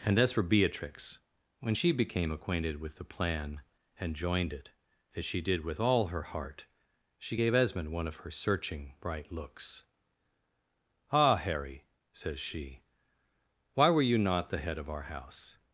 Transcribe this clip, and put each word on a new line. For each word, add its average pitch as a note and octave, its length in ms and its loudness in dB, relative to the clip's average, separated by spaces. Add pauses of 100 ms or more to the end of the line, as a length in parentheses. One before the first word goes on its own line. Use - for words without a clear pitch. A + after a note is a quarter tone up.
And G2+ 140 4
as B2 140 4
for A2+ 100 2
Beatrix, F2+ 760 0 (400)
when A2+ 160 -2
she F3 180 2
became F#2+ 400 0
acquainted D#2+ 480 -2
with D#2 180 -8
the - 80 -10
plan, D2+ 560 -4 (380)
and E2 160 -4
joined F2 380 0
it, C#2 180 -12 (460)
as E2+ 100 -6
she F#2 160 -2
did F2 220 0
with D#2+ 160 -6
all A#2 280 2
her E2 160 -4
heart, - 420 -8 (520)
she - 180 -6
gave A#2 220 2
Esmond F#2 380 2
one E2 140 -2
of D#2+ 100 -6
her - 140 -12
searching D2+ 680 -2
bright D#2 320 -6
looks. - 540 -10 (1300)
"Ah, C#3+ 240 6
Harry," D2 480 -4 (260)
says D2+ 300 -6
she, C#2 400 -8 (960)
"why D3 140 6
were D#3+ 140 6
you A#2+ 160 6
not F#2 300 2
the F2+ 80 -2
head D#2 200 -4
of D2 120 -8
our D2+ 140 -6
house? - 560 -12 (140)